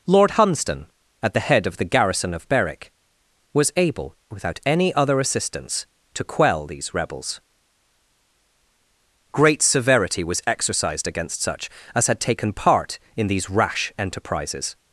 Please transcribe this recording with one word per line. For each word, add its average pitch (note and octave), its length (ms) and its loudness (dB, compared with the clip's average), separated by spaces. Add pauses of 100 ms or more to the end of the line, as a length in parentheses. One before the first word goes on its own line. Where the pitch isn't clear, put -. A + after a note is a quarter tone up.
Lord G3 240 6
Hunsdon, C3 560 0 (340)
at G#2+ 140 -4
the A2+ 40 4
head A2 280 2
of F2+ 100 -4
the - 80 -2
garrison F#2+ 480 0
of - 160 -10
Berwick, G#2 420 -2 (600)
was C#3+ 240 2
able, D3+ 380 -2 (160)
without F#2+ 340 -6
any F3 300 2
other C#3 240 2
assistance, - 640 -4 (300)
to - 80 -6
quell F#2 420 2
these D2 300 -10
rebels. D2+ 480 -6 (1900)
Great D3+ 300 4
severity A#2 600 2
was E2+ 220 -2
exercised - 600 -2
against E2+ 360 -6
such - 260 -6 (260)
as A#2 120 2
had A#2 140 0
taken A2+ 340 -2
part A2+ 440 2 (180)
in A2 100 0
these F#2+ 240 -2
rash G2 480 0
enterprises. E2 760 -6 (160)